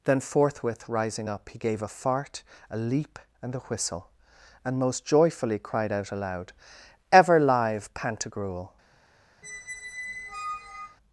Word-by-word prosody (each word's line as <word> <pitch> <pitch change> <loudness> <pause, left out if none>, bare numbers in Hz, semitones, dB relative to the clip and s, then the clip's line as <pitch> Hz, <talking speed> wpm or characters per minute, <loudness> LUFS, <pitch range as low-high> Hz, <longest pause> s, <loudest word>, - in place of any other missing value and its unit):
Then 135 -2 +4
forthwith 135 -5 0
rising 110 -1 -2
up 100 -1 -8
he - - -16
gave 110 -2 -2
a 105 - -4
fart, 130 +5 -3 0.3
a 110 - -7
leap, 130 +7 -3 0.2
and 125 +2 -8
a 130 - -5
whistle, 115 -4 -4 0.5
and 130 +1 -2
most 130 -1 0
joyfully 150 -9 +4
cried 110 -1 -3
out 100 -1 -3
aloud, 95 -3 -7 0.6
Ever 180 -3 +11
live 115 -7 +2
Pantagruel! 100 -6 -6
115 Hz, 120 wpm, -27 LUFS, 105-130 Hz, 0.6 s, Ever